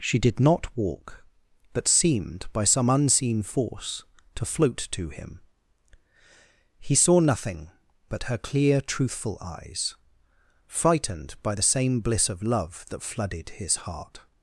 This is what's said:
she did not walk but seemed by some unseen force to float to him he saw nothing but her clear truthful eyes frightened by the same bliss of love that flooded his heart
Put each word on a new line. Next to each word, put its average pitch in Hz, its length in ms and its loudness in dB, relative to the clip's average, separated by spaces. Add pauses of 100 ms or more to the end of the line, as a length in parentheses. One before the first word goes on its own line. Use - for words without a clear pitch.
she - 160 0
did 113 220 4
not 151 360 4
walk - 500 -6 (480)
but 117 140 -2
seemed 95 640 2
by 110 120 -2
some 120 260 4
unseen 127 540 2
force - 600 -4 (300)
to - 120 -4
float - 460 0
to 85 180 -6
him - 320 -14 (1400)
he - 160 -2
saw 175 240 6
nothing 104 500 0 (400)
but - 140 -6
her 123 160 -4
clear 139 420 2
truthful - 580 -4
eyes - 560 -8 (720)
frightened 107 760 0
by 107 100 -2
the 104 100 -4
same 127 380 2
bliss 110 300 0
of 95 120 -8
love 104 480 -2
that - 140 -10
flooded 90 480 -6
his - 240 -4 (120)
heart - 340 -12 (220)